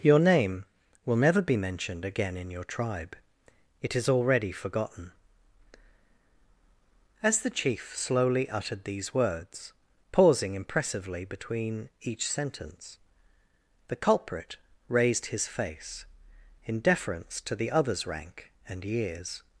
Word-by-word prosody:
Your 150 -1 +10
name 130 - +5 0.4
will 120 -2 +2
never 165 +11 +6
be 135 -8 +2
mentioned 90 -2 -4
again 95 -1 -3
in 90 0 -9
your 90 0 -9
tribe, 100 -5 -6 0.7
it - - -3
is 125 +1 +1
already 125 -5 +4
forgotten." 90 -1 -6 2.1
As 220 0 +5
the 255 - -2
chief 130 -7 -2
slowly 125 0 +2
uttered 105 -1 -5
these 100 -1 -6
words, 110 -11 -2 0.4
pausing 100 0 +6
impressively 95 -1 -3
between 110 +3 -6
each 120 -2 -3
sentence, 145 -2 -6 0.9
the - - -3
culprit - - 0 0.3
raised 120 -1 +3
his - - -1
face, 80 0 -7 0.6
in 115 0 -3
deference 110 - +1
to - - -4
the 115 - -2
other's 155 - +1
rank 80 +1 -10 0.2
and 90 -1 -10
years. 100 -5 -4
110 Hz, 120 wpm, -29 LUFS, 95-125 Hz, 2.1 s, Your